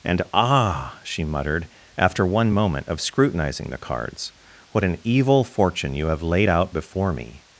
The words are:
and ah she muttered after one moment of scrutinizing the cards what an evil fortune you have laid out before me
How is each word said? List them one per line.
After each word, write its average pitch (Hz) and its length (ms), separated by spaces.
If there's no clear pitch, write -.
and 87 200
ah 104 680
she - 200
muttered 76 440
after 92 280
one 107 260
moment 98 380
of 82 140
scrutinizing 82 680
the 64 80
cards - 540
what 101 140
an 87 180
evil 131 400
fortune 85 500
you 76 120
have 80 160
laid 90 280
out 85 280
before 92 400
me 58 320